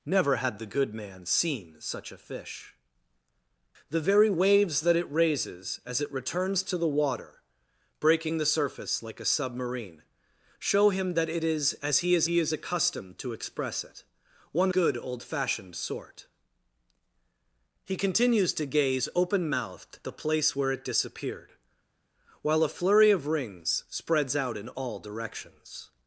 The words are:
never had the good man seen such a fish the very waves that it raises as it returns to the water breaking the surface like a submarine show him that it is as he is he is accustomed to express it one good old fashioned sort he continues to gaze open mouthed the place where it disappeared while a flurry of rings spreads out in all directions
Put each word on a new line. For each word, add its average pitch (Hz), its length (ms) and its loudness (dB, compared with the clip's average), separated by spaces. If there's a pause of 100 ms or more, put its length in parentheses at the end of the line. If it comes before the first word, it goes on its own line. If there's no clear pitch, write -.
never 147 320 4
had 120 200 0
the 113 80 -6
good 117 300 0
man 98 300 -10
seen 101 540 -2
such - 320 -8
a 95 60 -14
fish - 580 -12 (1160)
the 160 100 0
very 208 300 6
waves 190 500 4
that 170 140 4
it 165 160 0
raises 143 720 0
as 123 160 -4
it 143 100 -2
returns 185 520 -2
to - 140 -4
the 165 100 0
water 135 540 0 (580)
breaking 160 400 2
the 156 60 0
surface 135 580 -2
like 110 160 -10
a 110 60 -8
submarine 123 760 -4 (560)
show 208 320 4
him 185 240 0
that 160 160 0
it 165 140 -2
is 156 300 0 (100)
as 147 160 0
he 175 160 2
is 165 120 2
he 170 160 2
is 156 120 0
accustomed 127 680 -4
to 120 160 -6
express - 500 -6
it - 200 -20 (480)
one 185 200 2
good 175 280 2
old 123 280 -6
fashioned 113 500 -4
sort - 540 -8 (1600)
he 190 120 -2
continues 202 560 2
to 156 140 -2
gaze 135 500 0
open 180 340 2
mouthed 110 540 -6
the 131 80 -4
place 156 420 0
where 135 180 0
it 131 120 -4
disappeared 117 680 -4 (880)
while 156 200 2
a 147 60 2
flurry 208 400 6
of 175 160 2
rings 120 640 -2
spreads 147 480 0
out 123 220 -2
in 107 100 -8
all 127 300 -4
directions 104 920 -10 (180)